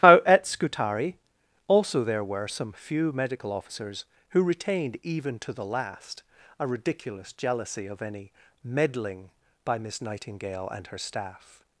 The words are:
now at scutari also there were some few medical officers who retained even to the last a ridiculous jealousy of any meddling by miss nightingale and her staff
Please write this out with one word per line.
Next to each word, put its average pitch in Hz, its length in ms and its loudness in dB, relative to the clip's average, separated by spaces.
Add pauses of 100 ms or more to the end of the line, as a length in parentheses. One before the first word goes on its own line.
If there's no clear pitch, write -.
now 175 220 12
at 190 220 6
scutari 127 680 -2 (520)
also 196 360 4
there 107 200 0
were 101 240 -4
some 110 260 -8
few 156 400 -4
medical 127 380 -4
officers 101 540 -8 (240)
who 185 120 4
retained 175 640 -2
even 143 360 -6
to - 140 -10
the 101 100 -8
last 104 600 -8 (360)
a 147 80 -2
ridiculous 120 680 -6
jealousy 117 540 -4
of 101 140 -10
any 104 300 -10 (320)
meddling 120 640 -2 (340)
by 120 140 0
miss 110 240 -10
nightingale 101 680 -8
and 98 180 -10
her 101 100 -12
staff - 640 -10 (200)